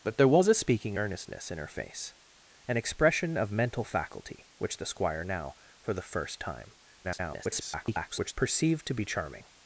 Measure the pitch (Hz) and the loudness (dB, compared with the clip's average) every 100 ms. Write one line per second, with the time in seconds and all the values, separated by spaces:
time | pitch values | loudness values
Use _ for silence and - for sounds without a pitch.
0 | 110 110 135 156 190 220 - 110 110 98 | -2 6 8 8 8 4 4 2 2 -2
1 | 104 92 - - - 82 71 - 50 - | -2 -4 -8 -10 -8 -8 -6 -8 -8 -10
2 | - - - - - - - 120 - - | -12 -14 -20 -20 -20 -14 -2 -2 -2 4
3 | 156 - 165 160 104 104 120 123 110 92 | 4 4 -2 0 0 2 0 0 -2 -2
4 | 71 - - - - - - - 82 - | -2 -10 -12 -16 -18 -6 -4 -4 -6 -2
5 | 90 78 90 92 69 - - - - 92 | -2 0 -4 -4 -4 -10 -20 -10 -4 -4
6 | - 90 71 - - 62 - - - - | -2 -4 -4 -6 -8 -8 -14 -20 -20 -10
7 | 92 87 87 69 - - - - - 101 | -6 -4 -4 -4 -4 -4 -6 -4 -4 -4
8 | 80 - - - 127 - 160 160 - 123 | -4 -4 -4 0 0 2 2 0 -2 -4
9 | 104 - 76 58 - - | -2 -4 -6 -12 -18 -20